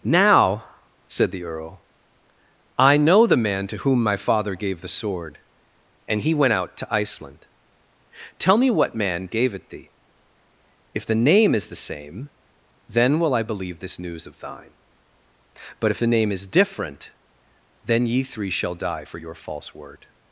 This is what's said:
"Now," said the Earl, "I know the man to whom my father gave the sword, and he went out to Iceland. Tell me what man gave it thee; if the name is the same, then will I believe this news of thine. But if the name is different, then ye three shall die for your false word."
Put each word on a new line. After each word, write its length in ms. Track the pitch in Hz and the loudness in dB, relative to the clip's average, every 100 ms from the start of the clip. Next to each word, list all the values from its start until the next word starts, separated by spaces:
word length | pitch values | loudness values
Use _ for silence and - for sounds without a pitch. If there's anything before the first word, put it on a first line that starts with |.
"Now," 600 | 110 170 208 165 98 104 - - _ _ _ | 2 2 6 6 4 0 -8 -20 _ _ _
said 240 | - 101 | -2 0
the 120 | 92 | 0
Earl, 400 | 85 80 80 95 _ _ _ _ _ _ _ _ _ - | -8 -8 -10 -14 _ _ _ _ _ _ _ _ _ 2
"I 200 | 135 147 | 4 6
know 300 | 151 196 226 | 6 6 6
the 100 | 143 | 4
man 300 | 107 98 98 | 2 -2 -4
to 100 | 107 | -2
whom 240 | 139 127 | 2 2
my 160 | 110 101 | 2 0
father 380 | - 110 101 | 2 0 0
gave 260 | 92 101 90 | -4 -4 -4
the 60 | 90 | -6
sword, 520 | - 107 90 82 - _ _ _ _ _ _ - | -6 -4 -6 -8 -14 _ _ _ _ _ _ -4
and 140 | 107 | -2
he 120 | 131 | 0
went 200 | 156 135 | 2 2
out 220 | 101 87 - | 2 -2 -8
to 160 | - | -4
Iceland. 520 | 107 104 - 69 73 - _ _ _ _ _ _ - - _ | -2 -2 -8 -14 -18 -20 _ _ _ _ _ _ -20 -20 _
Tell 180 | - 220 | 2 4
me 140 | 262 | 4
what 240 | 185 143 | 2 0
man 320 | 113 98 87 92 | 0 -2 -2 -4
gave 260 | 113 127 | 0 0
it 160 | 98 _ | -2 _
thee; 220 | 80 - _ _ _ _ _ _ _ _ _ _ | -18 -18 _ _ _ _ _ _ _ _ _ _
if 100 | - | -8
the 100 | - | -2
name 380 | 110 123 196 214 | 2 4 4 4
is 140 | 117 - | 2 -2
the 80 | |
same, 560 | 87 - 73 73 90 143 _ _ _ _ _ - | -8 -6 -8 -10 -12 -14 _ _ _ _ _ -4
then 320 | 107 123 156 | 2 2 2
will 160 | 165 | 2
I 80 | 123 | 0
believe 360 | 110 104 92 82 | -2 -4 -6 -8
this 200 | 92 - | -10 -8
news 260 | 90 82 | -8 -8
of 140 | 78 - | -12 -14
thine. 340 | 69 69 73 _ _ _ _ _ _ _ _ - - - | -14 -14 -18 _ _ _ _ _ _ _ _ -20 -20 -2
But 120 | 110 | -2
if 80 | 104 | 2
the 80 | 117 | 2
name 240 | 117 107 | 2 2
is 160 | 98 95 | -2 0
different, 640 | 165 202 - 82 71 - _ _ _ _ _ _ _ | 2 2 -2 -8 -10 -20 _ _ _ _ _ _ _
then 220 | - 117 | -2 0
ye 180 | 120 123 | 2 0
three 260 | 131 113 98 | -2 -6 -4
shall 260 | - 92 | -4 -4
die 300 | 87 90 80 | -4 -6 -6
for 140 | 76 80 | -8 -12
your 180 | 82 | -12
false 400 | 80 - 76 - | -12 -10 -10 -10
word." 320 | 76 71 71 - _ _ | -16 -18 -18 -20 _ _